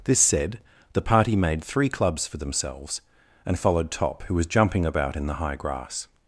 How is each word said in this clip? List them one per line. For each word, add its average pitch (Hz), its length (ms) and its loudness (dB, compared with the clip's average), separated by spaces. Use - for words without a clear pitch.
This 131 140 2
said, 87 400 2
the 95 80 2
party 110 340 4
made 80 280 2
three - 280 -2
clubs 85 360 -2
for - 120 -10
themselves, 71 640 -6
and 90 140 -2
followed 85 320 2
Top, - 320 -2
who 90 120 -4
was 82 120 2
jumping 98 380 2
about 73 320 -2
in 73 100 -4
the 73 140 -4
high 73 160 -4
grass. 65 520 -8